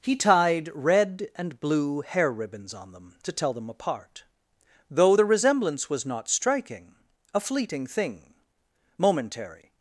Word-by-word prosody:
He 265 Hz, +1 st, +1 dB
tied 175 Hz, -, +4 dB
red 190 Hz, +7 st, +2 dB
and 175 Hz, -8 st, -8 dB
blue 145 Hz, 0 st, -1 dB
hair 165 Hz, -1 st, 0 dB
ribbons 110 Hz, -4 st, -10 dB
on 95 Hz, 0 st, -17 dB
them, 90 Hz, -1 st, -23 dB
to -, -, -6 dB
tell 145 Hz, -4 st, -2 dB
them 115 Hz, -2 st, -11 dB
apart, 115 Hz, -, -9 dB, 0.7 s
though 180 Hz, +6 st, +6 dB
the 210 Hz, +1 st, +6 dB
resemblance 220 Hz, -, +2 dB
was 145 Hz, -2 st, -3 dB
not 120 Hz, -4 st, -7 dB
striking... 175 Hz, -, -1 dB, 0.4 s
a 205 Hz, -, +1 dB
fleeting 205 Hz, -, -4 dB
thing... -, -, -6 dB, 0.7 s
momentary. 190 Hz, -, -2 dB
155 Hz, 140 wpm, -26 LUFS, 125-205 Hz, 0.7 s, though